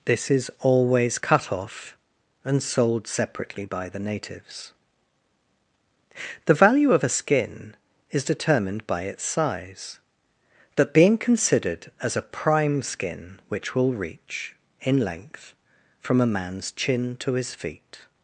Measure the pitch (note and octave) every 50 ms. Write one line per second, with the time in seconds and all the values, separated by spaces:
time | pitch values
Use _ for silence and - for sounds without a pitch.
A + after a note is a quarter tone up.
0 | _ - B2 - - - C#3 C3 B2 - - _ - C3+ C3 B2+ B2+ B2 B2+ B2
1 | A#2+ A#2+ - - - - D#3 D3 - - G2+ F#2 G2 A2 - - - - - _
2 | _ _ _ _ _ _ _ _ _ C3+ C#3 C3+ - - - - A#2+ A#2 A#2 A2+
3 | G#2 - - - A2 - _ - - _ - G2+ G2+ G2+ F#2+ F#2 F#2 F#2 F#2 G2+
4 | G2+ G2+ G#2 G2+ - - F#2+ F#2 _ - - - - - _ _ _ _ _ _
5 | _ _ _ _ _ _ _ _ _ _ _ _ _ _ _ _ _ _ _ _
6 | _ _ _ - - - - - _ - D#3 D3 F#3+ G#3 B3+ C#4+ D4 C#4 F#3+ D3
7 | - B2+ - - - - C#3+ B2+ G#2 G2 F2+ F#2 G#2 G#2+ - _ _ _ _ _
8 | _ _ - C#3+ - - D#3 - - D#3+ D3+ A#2+ G2 F#2+ G2+ A2 - - G2 F2
9 | F#2 G2 F#2+ - - - - E3 D#3+ C3 G#2 E2+ F2+ F#2 F#2+ - - - - _
10 | _ _ _ _ _ _ _ _ _ _ _ _ _ _ _ - C#3+ - - D#3
11 | E3+ G3 A3+ A3 - - A#3+ A3 - - C#3+ A#2 - F#2+ E2+ - - - _ _
12 | - A#2+ - A2 - _ - - - D#3+ D#3 D#3 D3+ D3 C#3+ C#3+ A2+ - - -
13 | - F2 E2+ F2 E2+ F2+ F#2+ - _ _ C#3 - - - - B2+ B2+ C3 B2+ G#2
14 | F2+ D#2+ - - _ _ - - - - - _ _ _ _ _ - C3 C3+ C3+
15 | A2+ F#2 E2+ E2 G2+ D3+ - - - - _ _ _ _ _ _ _ _ _ _
16 | - - B2+ B2+ B2 A#2 G#2+ F#2+ F#2 F2+ F#2 F#2+ - - _ - - - C3 A#2+
17 | B2 B2 B2 B2 - C#3 B2+ B2+ B2 - - - - D#2+ D#2 - _ _ - -
18 | - _ _ _